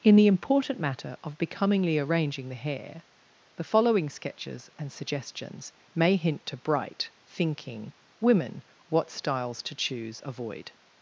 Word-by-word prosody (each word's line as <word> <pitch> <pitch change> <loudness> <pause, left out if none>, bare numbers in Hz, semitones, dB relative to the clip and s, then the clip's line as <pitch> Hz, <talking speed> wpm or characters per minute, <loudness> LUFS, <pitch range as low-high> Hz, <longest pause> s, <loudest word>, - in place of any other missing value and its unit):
In 210 -1 +11
the 210 0 +11
important 270 +4 +3
matter 140 -5 -4
of 150 -2 -9
becomingly 185 -1 +2
arranging 145 -3 0
the 130 - -8
hair, 145 +4 -7 0.5
the 165 - -5
following 220 -4 +4
sketches 65 - -9
and 145 -3 -8
suggestions 140 -2 -7 0.2
may 170 +3 +6
hint 165 -5 -1
to 140 - -6
bright, 145 +1 -1 0.2
thinking, 145 -9 -4 0.3
women 230 -6 +3 0.3
what 165 0 +2
styles 125 -4 -3
to - - -5
choose 115 -5 -4
avoid. 120 -6 -9
150 Hz, 135 wpm, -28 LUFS, 135-180 Hz, 0.5 s, In